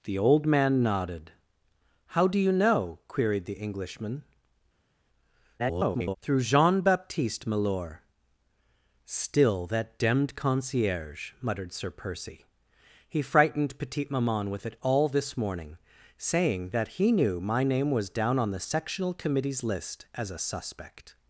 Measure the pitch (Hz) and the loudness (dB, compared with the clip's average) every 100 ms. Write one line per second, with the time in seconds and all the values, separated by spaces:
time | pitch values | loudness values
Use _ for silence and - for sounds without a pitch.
0 | - 95 110 151 151 147 135 135 117 98 | -4 0 4 4 4 2 2 2 2 0
1 | 90 85 80 _ _ _ _ _ _ _ | -2 -8 -14 _ _ _ _ _ _ _
2 | _ 170 185 196 190 185 214 180 90 78 | _ 0 2 4 2 4 4 2 0 -8
3 | - - 110 101 92 98 107 98 90 - | -6 0 2 0 -2 -6 -6 -6 -8 -8
4 | 110 139 - _ _ _ _ _ _ _ | -8 -8 -12 _ _ _ _ _ _ _
5 | _ _ _ _ _ _ - 170 139 117 | _ _ _ _ _ _ -4 0 0 0
6 | 101 95 - 135 113 139 165 190 185 185 | -2 -4 0 0 4 4 6 4 2 2
7 | - - 117 - - 107 104 95 85 80 | 0 -4 -2 -4 -2 0 0 -2 -6 -12
8 | _ _ _ _ _ _ _ _ _ _ | _ _ _ _ _ _ _ _ _ _
9 | - - - 147 127 95 87 113 113 _ | -12 -10 -2 4 4 4 -2 -4 -4 _
10 | 113 131 139 - 139 131 131 127 104 90 | 2 2 0 -2 -2 -2 -2 0 0 0
11 | 78 73 - _ 123 101 90 - 95 - | -6 -12 -14 _ -4 -4 -6 -8 -8 -6
12 | 101 87 - - _ _ _ _ _ - | -8 -8 -10 -16 _ _ _ _ _ -20
13 | _ 156 131 156 147 151 147 - 131 - | _ -4 4 6 6 2 -2 -4 -6 -4
14 | 143 135 117 110 101 101 113 - 131 135 | -2 0 2 0 -2 -4 -6 -4 0 2
15 | 151 139 135 - 104 90 76 80 _ - | 2 0 -2 -4 -2 -4 -8 -16 _ -20
16 | - _ - 175 170 95 90 117 110 - | -20 _ -2 0 2 0 -2 -2 -2 2
17 | 208 214 117 90 98 117 135 131 147 123 | 2 4 2 0 0 0 2 2 2 0
18 | 98 - 110 131 107 95 - 156 - - | -2 -2 0 2 0 -4 -4 -4 -4 -4
19 | 185 175 160 135 139 127 113 92 - - | -4 -4 -2 0 0 -4 -4 -4 -6 -16
20 | - - 104 87 - 90 - - 76 - | -14 -8 -8 -6 -6 -6 -10 -14 -18 -18
21 | - _ | -20 _